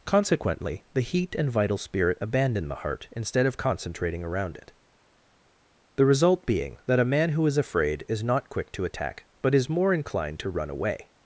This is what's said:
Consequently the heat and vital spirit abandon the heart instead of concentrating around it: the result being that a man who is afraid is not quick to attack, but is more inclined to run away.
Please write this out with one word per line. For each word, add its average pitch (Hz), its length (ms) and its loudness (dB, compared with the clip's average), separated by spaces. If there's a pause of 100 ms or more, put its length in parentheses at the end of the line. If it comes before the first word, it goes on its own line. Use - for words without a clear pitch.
Consequently 98 760 0 (100)
the 131 80 2
heat 180 340 -2
and 143 160 0
vital 104 260 2
spirit 90 420 0
abandon 117 480 0
the 69 80 -6
heart - 360 -8
instead 127 340 0
of 131 120 -2
concentrating 85 680 -4
around 87 340 -4
it: - 160 -20 (1200)
the 135 100 6
result 156 400 4
being 69 320 -2 (100)
that 127 120 4
a 120 60 4
man 147 240 2
who 156 160 2
is 143 120 2
afraid 78 520 0
is 107 140 -2
not 123 260 0
quick - 220 -6
to 95 140 -4
attack, - 420 -6 (140)
but 131 120 2
is 131 160 2
more 180 240 2
inclined 85 460 -4
to 98 100 -4
run 80 200 -4
away. 73 420 -4 (140)